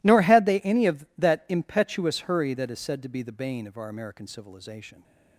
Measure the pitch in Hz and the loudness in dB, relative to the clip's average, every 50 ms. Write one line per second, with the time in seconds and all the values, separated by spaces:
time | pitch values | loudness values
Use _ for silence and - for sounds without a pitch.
0 | - 202 226 226 175 170 226 233 196 202 196 196 - 196 214 247 240 185 156 139 | 8 8 6 6 8 8 6 6 6 4 0 0 0 0 0 2 2 2 0 -2
1 | 151 _ _ - 165 170 156 - _ - 185 175 156 - - 214 202 - - - | -12 _ _ 0 2 2 2 0 _ -4 -4 -4 -4 -2 0 0 0 0 -2 -4
2 | 175 160 - - - - 180 170 151 135 131 127 131 120 120 - - - 143 135 | -2 -2 -4 -4 -4 -4 -2 -2 -2 -4 -4 -6 -6 -8 -8 -10 -8 -8 -8 -8
3 | 131 131 127 127 120 117 110 107 131 135 127 120 107 101 95 117 110 107 104 110 | -8 -10 -8 -8 -8 -8 -10 -8 -8 -8 -6 -8 -10 -12 -12 -12 -12 -10 -10 -10
4 | 113 104 - - 104 95 - 117 101 101 95 95 92 110 110 110 104 - - - | -10 -12 -12 -14 -16 -16 -16 -18 -18 -18 -20 -18 -18 -16 -16 -16 -18 -20 -20 -20
5 | _ _ _ _ _ _ _ | _ _ _ _ _ _ _